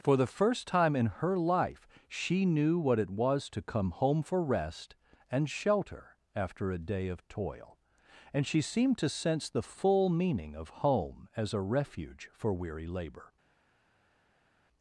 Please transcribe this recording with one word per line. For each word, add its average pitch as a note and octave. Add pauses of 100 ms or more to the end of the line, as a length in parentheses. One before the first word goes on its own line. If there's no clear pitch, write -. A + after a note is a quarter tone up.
For C#3
the B2+
first -
time E3
in B2+
her D#3+
life E3+ (200)
she -
knew D#3+
what C3
it G2
was B2+
to A2
come F#2+
home C#3+
for F#3
rest F#2+ (340)
and C#3
shelter - (160)
after F#2+
a F2+
day F#2+
of F2+
toil, D#2+ (560)
and C#3+
she D#3
seemed A#3+
to D3+
sense D#3+
the -
full F#3+
meaning D3+
of -
home F2
as G#2+
a G#2
refuge G2
for -
weary E2
labor. F2 (1500)